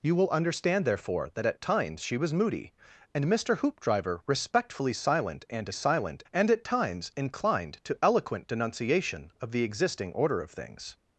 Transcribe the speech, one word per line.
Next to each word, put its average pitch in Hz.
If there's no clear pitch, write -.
You 160
will 185
understand, 170
therefore, 90
that 110
at -
times 117
she -
was 147
moody 170
(and 143
Mister 214
Hoopdriver 98
respectfully 139
silent 135
and 110
silent) 135
and 214
at 233
times 113
inclined 135
to -
eloquent 170
denunciation 113
of 117
the 120
existing 107
order 127
of 76
things. -